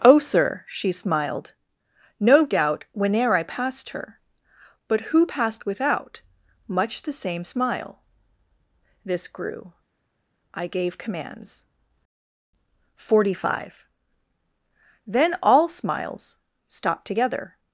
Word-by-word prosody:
Oh, 260 +4 +12
sir, 300 +12 +3
she 190 - -2
smiled, 160 -5 -1 0.7
no 270 +9 +7
doubt, 150 - 0
Whene'er 210 +2 +2
I 175 - +3
passed 260 +9 -2
her; - - -11 0.7
but 220 0 -1
who 325 +2 +5
passed 225 -7 -1
without 260 +9 -2 0.5
Much 195 +4 -2
the 305 - -5
same 180 -11 -2
smile? 250 +6 -1 1.0
This 180 -3 -1
grew; 175 - -10 0.8
I 175 - -6
gave 180 0 -4
commands; 220 - -8 1.3
forty 210 -4 +2
five - - -4 1.2
Then 285 - +2
all 325 +2 +6
smiles 355 +2 -3 0.3
stopped - - -2
together. 240 +5 -2
220 Hz, 100 wpm, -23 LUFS, 185-265 Hz, 1.3 s, Oh